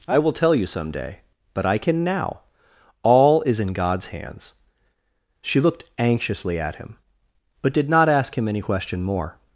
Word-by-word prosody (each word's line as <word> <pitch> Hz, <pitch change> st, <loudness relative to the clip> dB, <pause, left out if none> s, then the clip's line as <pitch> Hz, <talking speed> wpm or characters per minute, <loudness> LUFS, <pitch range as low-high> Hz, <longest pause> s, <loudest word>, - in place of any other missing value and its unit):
I -, -, +3 dB
will 155 Hz, 0 st, +2 dB
tell 165 Hz, 0 st, +3 dB
you 95 Hz, -, 0 dB
some 80 Hz, -3 st, -6 dB
day, 70 Hz, -3 st, -9 dB, 0.3 s
but 95 Hz, -, -3 dB
I 95 Hz, +3 st, +2 dB
can 165 Hz, +9 st, 0 dB
now. 185 Hz, +2 st, -3 dB, 0.6 s
All 135 Hz, +7 st, +7 dB
is 125 Hz, -5 st, 0 dB
in 95 Hz, -3 st, -3 dB
God's 90 Hz, 0 st, -2 dB
hands!" -, -, -13 dB, 0.9 s
She -, -, +1 dB
looked 170 Hz, +3 st, +1 dB
anxiously 120 Hz, -7 st, -1 dB
at 80 Hz, -1 st, -6 dB
him, -, -, -16 dB, 0.6 s
but 135 Hz, -, 0 dB
did 150 Hz, -1 st, +1 dB
not 160 Hz, 0 st, +6 dB
ask 140 Hz, -4 st, +1 dB
him 115 Hz, -3 st, -1 dB
any 105 Hz, -1 st, -3 dB
question 95 Hz, -3 st, -4 dB
more. 90 Hz, -3 st, -5 dB
115 Hz, 175 wpm, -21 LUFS, 95-150 Hz, 0.9 s, All